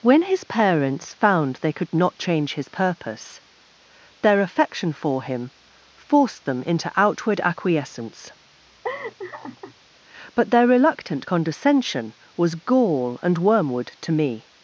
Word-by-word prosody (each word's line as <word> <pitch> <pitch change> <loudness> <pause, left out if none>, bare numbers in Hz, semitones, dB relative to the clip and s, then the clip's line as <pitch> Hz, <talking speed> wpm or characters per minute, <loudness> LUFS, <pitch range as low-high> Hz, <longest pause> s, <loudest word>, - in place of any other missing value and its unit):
"When 265 +7 +7
his 380 0 -1
parents 165 - 0
found 165 - +2
they 155 -1 -2
could 170 +2 -7
not 180 +2 +1
change 155 -6 -2
his 140 -3 -7
purpose, 185 -2 -5 0.8
their 205 -2 +5
affection 190 - -1
for 140 -2 -3
him 125 -1 -7 0.4
forced 285 -5 +1
them 130 -2 -3
into 170 +1 -2
outward 205 +1 +2
acquiescence, 160 - -3 2.0
but 235 0 +1
their 240 0 +6
reluctant 250 - +2
condescension 165 - 0 0.2
was 170 -1 0
gall 160 - +1
and 180 -1 +1
wormwood 170 - +1
to 165 - -5
me. 140 -8 -2
170 Hz, 120 wpm, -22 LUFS, 140-215 Hz, 2.0 s, When